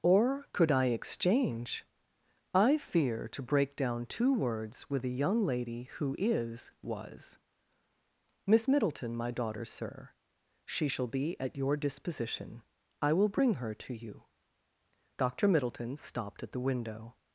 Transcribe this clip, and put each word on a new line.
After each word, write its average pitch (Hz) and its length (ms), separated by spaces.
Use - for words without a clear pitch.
Or 240 520
could 156 180
I 131 160
exchange 123 960
I 240 240
fear 120 520
to - 120
break 139 360
down 120 300
two 262 280
words 113 560
with 135 140
the 123 100
young 175 340
lady 123 380
who 139 200
is, 120 540
was..." - 560
"Miss 220 240
Middleton, 165 480
my 117 160
daughter, 113 340
sir? 113 460
She - 240
shall 127 200
be 135 320
at 135 180
your 139 180
disposition; 123 840
I 147 120
will 202 160
bring 247 260
her 120 180
to - 220
you." 110 300
Doctor 131 300
Middleton 127 500
stopped - 460
at 110 80
the 127 80
window. 120 560